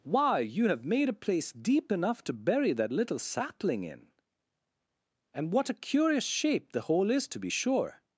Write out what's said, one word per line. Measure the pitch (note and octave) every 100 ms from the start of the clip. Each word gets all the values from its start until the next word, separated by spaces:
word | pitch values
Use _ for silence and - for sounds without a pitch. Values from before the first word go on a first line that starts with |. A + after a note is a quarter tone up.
"Why, | C#3 A#3 C#4+ F3+
you | A2+ C3+ A#3
have | C3
made | B2+ B3 C#4+
a | G#3
place | - D#3+ -
deep | A#2 A#2 C#4+ -
enough | F#3+ F#3 A#3+
to | -
bury | A#2 G#2 B3+ C4
that | A#2 A2
little | C#3 A#3 C#3
sapling | - - C#4 - G3 A2+
in! | F2 B1+ - _ _ _ _ _ _ _ _ _ _ _ _
And | C#3+ D#3
what | A3 C4+
a |
curious | - - C#4 D#4+ D4
shape | - - D4+ C#4 -
the | A#2+
hole | - E3 G3+
is, | A3+ -
to | -
be | F#2
sure! | - B3 C4 F#2 - _